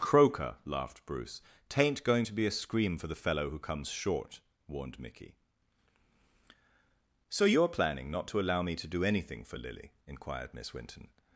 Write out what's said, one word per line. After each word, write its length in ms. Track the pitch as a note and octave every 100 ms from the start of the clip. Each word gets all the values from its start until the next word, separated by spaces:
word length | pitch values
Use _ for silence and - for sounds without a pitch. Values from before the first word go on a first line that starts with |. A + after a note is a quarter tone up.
"Croaker!" 560 | - D3 C#3+ - C2 G#1+
laughed 400 | D2 C#2 C2 -
Bruce. 360 | - C#2 A#1 - - - _
"'Tain't 340 | C#3 D3 C3+
going 220 | - A#2+
to 100 | A2
be 140 | G#2+ G#2+
a 40 |
scream 480 | - - A2+ G#2 E2
for 100 | D#2+
the 60 |
fellow 340 | D#2 F2+ D#2 C#2+
who 100 | D2+
comes 300 | - D2+ C#2+
short," 520 | - G2+ D#2 - - _ _ -
warned 300 | C#2+ C2 B1
Mickey. 360 | A#1+ - - _ _ _ _ _ _ _ _ _ _ _ _ - _ _ _ _ _ _ _
"So 160 | -
you're 220 | G#3 D3+ E3+
planning 440 | - E2 C#2 C2+
not 180 | E2 -
to 100 | G#2+
allow 240 | F#2 F2+
me 120 | F2 E2
to 100 | D#2+
do 160 | F2
anything 400 | F#2+ G2+ - A#1+
for 140 | - -
Lily?" 360 | B1 A1 - _ -
inquired 480 | C#2 - C2 B1
Miss 180 | B1 A1
Winton. 360 | B1+ A#1 - - _ _